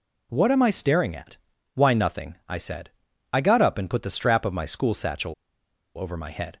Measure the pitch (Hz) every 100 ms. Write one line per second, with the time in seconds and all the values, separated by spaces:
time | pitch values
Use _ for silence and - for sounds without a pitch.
0 | _ _ _ 117 220 262 240 - - 160
1 | 120 78 - - _ _ _ - 135 117
2 | 90 - 73 85 - 90 - 80 - _
3 | _ _ _ 131 147 240 151 - 95 123
4 | 98 - 127 113 104 90 80 - 127 104
5 | 87 73 85 78 _ _ _ _ _ 85
6 | 90 82 76 73 85 -